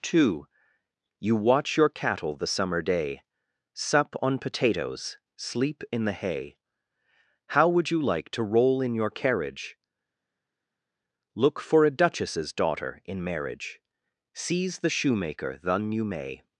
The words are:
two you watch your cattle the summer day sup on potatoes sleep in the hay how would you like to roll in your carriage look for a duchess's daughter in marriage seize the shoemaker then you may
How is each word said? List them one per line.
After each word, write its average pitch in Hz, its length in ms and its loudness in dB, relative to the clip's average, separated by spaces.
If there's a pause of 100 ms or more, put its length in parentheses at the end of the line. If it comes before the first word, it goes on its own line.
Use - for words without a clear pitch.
two 107 460 2 (720)
you 110 160 2
watch 120 420 2
your 151 120 6
cattle 95 460 -2
the 82 120 -4
summer 90 340 0
day 80 400 -2 (520)
sup - 480 0
on 135 180 0
potatoes 90 800 -2 (180)
sleep - 560 -4
in 117 140 -2
the 104 80 -2
hay 73 440 -6 (880)
how 151 200 6
would 175 240 2
you 165 100 0
like 92 300 0
to 117 140 -2
roll 127 380 4
in 123 120 -2
your 110 160 0
carriage 82 680 -4 (1600)
look 127 260 2
for 156 260 4
a 151 60 2
duchess's 104 600 -2
daughter 73 500 -2
in 95 200 -6
marriage 73 560 -6 (540)
seize 180 460 -4
the 165 100 0
shoemaker 80 720 -2
then 98 300 -2
you 110 140 -2
may 69 400 -8 (140)